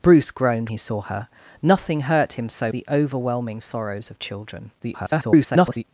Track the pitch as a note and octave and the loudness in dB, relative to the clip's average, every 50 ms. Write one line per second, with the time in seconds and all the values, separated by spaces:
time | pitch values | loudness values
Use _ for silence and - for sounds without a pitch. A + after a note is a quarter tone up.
0 | - F3 F3 D3+ C3 - - - C3 B2 A#2 A2+ A#2 A2+ A2 G#2 - - A2+ G#2 | 8 8 8 8 6 2 -2 0 0 2 2 0 -2 -4 -4 -6 -4 -4 -4 -6
1 | G2+ - G2+ G2+ A#2+ _ _ _ _ - - _ - D#3+ F#3+ F#3 - - D#3+ D3+ | -6 -6 -8 -8 -8 _ _ _ _ -20 -14 _ 4 4 4 4 2 -4 -4 -2
2 | C#3 C#3+ D#3+ D3+ C#3+ - - - A#2 A2+ - - A#2+ A2+ A2 A#2+ - - C#3+ C#3+ | 0 0 2 2 0 0 -4 -8 -6 -6 -4 -4 -2 -4 -4 -6 -4 -2 0 0
3 | D3+ C#3 C#3 C3 B2 B2 A#2+ B2 B2 A2+ G#2+ A2 - - - A#2 A2 G#2 G2+ G#2 | 0 0 -2 -4 -2 -2 -4 -4 -4 -6 -8 -6 -8 -6 -6 -6 -6 -6 -8 -8
4 | A2 - G2+ _ - - G#2 G2+ G#2+ - - - A2+ A2 _ _ - A#2+ - - | -10 -12 -12 _ -12 -10 -10 -12 -12 -14 -14 -14 -16 -16 _ _ -8 -8 -8 -6
5 | F#2+ - D3+ D#3 - A2+ G#2+ D#3 C3 - B2+ C#3+ F3+ - - A#2 A2+ _ | -4 -2 -2 -2 2 4 4 4 4 4 4 2 2 2 0 -8 -8 _